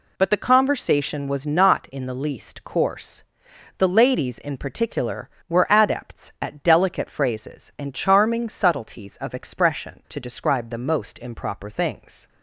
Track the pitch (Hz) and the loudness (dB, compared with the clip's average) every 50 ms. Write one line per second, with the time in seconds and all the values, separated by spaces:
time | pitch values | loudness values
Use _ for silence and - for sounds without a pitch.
0 | _ _ _ _ 190 - 208 202 - - 254 254 269 262 285 - - - 151 147 | _ _ _ _ 0 0 0 -2 2 4 4 4 6 4 0 0 2 2 2 2
1 | 143 - - 143 143 135 139 135 135 147 147 170 190 190 160 - - - - 139 | 2 -2 -4 -4 -2 -2 -2 -2 -2 0 2 4 4 4 4 2 -2 -10 -8 -8
2 | 131 127 127 127 143 156 139 107 - - - - _ - - 170 151 101 - - | -6 -6 -4 -4 -4 -4 -4 -4 -6 -8 -8 -10 _ -4 0 0 0 0 -2 -8
3 | - - - - _ _ _ _ _ _ - - - - _ _ 196 180 180 214 | -12 -12 -12 -14 _ _ _ _ _ _ -20 -20 -20 -20 _ _ 0 4 6 4
4 | 240 269 262 185 139 123 120 - - 147 139 - - 139 - - 233 226 - 147 | 4 4 4 0 0 -2 -4 -6 -6 -8 -6 -6 -6 -8 -2 -4 -4 -2 -2 -2
5 | 123 113 98 110 117 _ _ _ _ _ 165 180 175 - 208 214 214 165 127 - | -2 -2 -4 -6 -10 _ _ _ _ _ 2 2 4 6 6 4 4 4 0 -6
6 | - - - - - - _ _ 135 127 - 147 _ 170 160 170 190 180 - - | -6 -16 -16 -14 -14 -14 _ _ -8 -8 -8 -2 _ 4 6 6 4 2 0 -4
7 | - - - - 143 127 113 107 - - - - - - _ - 143 139 135 - | -6 -6 -2 -2 0 0 0 -4 -8 -12 -12 -14 -16 -16 _ -8 -10 -8 -6 -2
8 | - 196 190 196 214 226 233 233 240 220 - - - 180 160 135 110 - - - | 2 4 6 6 6 4 0 -2 -4 -4 -2 2 2 2 2 2 -6 -10 -12 -14
9 | 101 101 - - 135 135 - 127 - - - - 180 165 - - - - - - | -12 -14 -10 -8 -8 -6 -6 -6 -8 -8 -2 2 2 2 2 0 -10 -12 -16 -18
10 | _ _ - 143 120 120 - - - 160 139 127 117 113 120 117 123 143 160 131 | _ _ -10 -8 -8 -6 -8 -2 0 0 0 0 -2 -6 -6 -6 -2 -2 -2 -2
11 | 104 - - - 117 123 113 - - 110 101 - - 104 - - 180 151 104 - | -2 -6 -10 -10 -10 -10 -8 -6 -6 -6 -6 -6 -10 -8 -4 -2 -2 -2 -4 -8
12 | _ - - - - _ _ _ | _ -12 -10 -10 -10 _ _ _